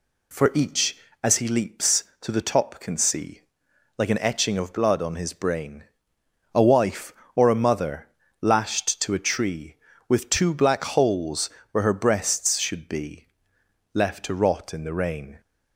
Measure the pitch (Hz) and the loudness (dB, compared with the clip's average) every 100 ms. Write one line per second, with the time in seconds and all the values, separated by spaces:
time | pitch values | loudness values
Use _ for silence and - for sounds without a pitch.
0 | _ _ _ - 139 151 135 - - - | _ _ _ 2 2 4 -2 -2 -4 -6
1 | _ _ 113 - 117 117 104 - - - | _ _ 0 0 2 0 -2 -4 0 0
2 | - _ - 110 - 135 - - - 82 | -4 _ -4 -4 2 0 0 -10 -8 -2
3 | - 76 82 - _ _ _ _ _ - | -2 -2 -10 -16 _ _ _ _ _ -4
4 | 104 107 113 - - 98 90 - 110 90 | 0 0 0 0 -2 -2 -4 0 2 2
5 | 85 82 85 - 92 85 73 71 - _ | -2 -6 -8 -4 -4 -4 -8 -16 -20 _
6 | _ _ _ _ _ 113 113 131 101 - | _ _ _ _ _ 4 6 6 2 -4
7 | - - - - 120 110 120 113 82 71 | -16 -20 -6 4 4 4 2 0 -2 -8
8 | - _ _ _ 107 110 110 - - - | -16 _ _ _ 2 2 2 -4 -4 -4
9 | - 95 - - 107 82 76 _ _ _ | -2 -2 -2 -2 -2 -4 -12 _ _ _
10 | _ 120 - - 180 151 139 135 - - | _ 0 2 0 0 4 2 2 0 2
11 | 127 95 80 76 - - _ 107 104 98 | 2 2 -4 -6 -8 -10 _ 0 0 2
12 | 120 101 - - - - - 87 78 80 | 2 2 0 -2 -2 -2 -4 -8 -6 -8
13 | 76 - _ _ _ _ _ _ _ 104 | -8 -14 _ _ _ _ _ _ _ -2
14 | 98 - - 92 101 82 - 80 78 82 | -2 -4 -8 0 0 0 -6 -10 -6 -4
15 | 90 78 71 71 _ _ _ | -4 -4 -12 -20 _ _ _